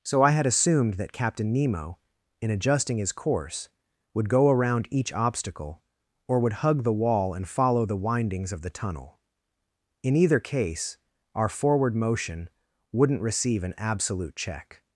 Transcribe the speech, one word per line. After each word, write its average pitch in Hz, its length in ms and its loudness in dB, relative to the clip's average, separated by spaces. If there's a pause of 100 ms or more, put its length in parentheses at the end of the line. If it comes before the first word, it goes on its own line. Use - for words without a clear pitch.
So 135 200 2
I 143 80 6
had 151 140 2
assumed 127 500 2
that 95 160 -8
Captain 113 420 -2
Nemo, 95 440 -2 (440)
in 113 80 -2
adjusting 127 480 0
his 101 140 -2
course, - 580 -4 (440)
would 107 160 -2
go 131 200 6
around 123 420 2
each 131 220 -2
obstacle 92 680 -4 (460)
or 127 120 2
would 117 140 2
hug 151 300 2
the 113 100 2
wall 107 400 2
and 90 140 -8
follow 123 380 2
the 104 100 -2
windings 98 560 -2
of 87 100 -8
the 87 80 -6
tunnel. 76 500 -8 (840)
In 131 120 2
either 160 240 4
case 98 580 -4 (380)
our 107 140 0
forward 139 460 2
motion 113 540 -2 (420)
wouldn't 131 300 2
receive 110 420 -2
an 90 140 -4
absolute 101 580 -4
check. - 460 -10 (140)